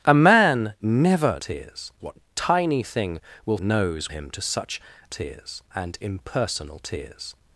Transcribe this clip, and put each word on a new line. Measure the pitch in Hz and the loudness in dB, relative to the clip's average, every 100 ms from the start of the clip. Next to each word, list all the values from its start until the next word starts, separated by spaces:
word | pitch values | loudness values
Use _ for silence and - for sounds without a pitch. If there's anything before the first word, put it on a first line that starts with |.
A | - | 6
man | 147 165 226 196 127 107 - | 8 8 8 6 2 -2 -2
never | 110 120 170 185 143 73 | 0 4 4 4 2 -2
tears | - 73 - - - _ | -6 -8 -10 -16 -18 _
what | 78 - _ | -14 -14 _
tiny | - - 175 170 139 | -6 0 2 2 -2
thing | 107 120 95 82 - - - | -2 -4 -4 -6 -12 -10 -4
will | 104 | -2
knows | 98 110 92 80 - | 0 0 0 -4 -8
him | 78 71 | -10 -10
to | - | -10
such | - - - - - - _ | -6 -6 -6 -12 -14 -20 _
tears | - 76 - - - _ 95 | -10 -10 -10 -16 -18 _ -8
and | 87 - | -8 -8
impersonal | 107 95 - 135 113 - 76 76 | -8 -8 -6 -4 -2 -6 -10 -14
tears. | - 78 - - - - _ | -10 -10 -10 -16 -18 -18 _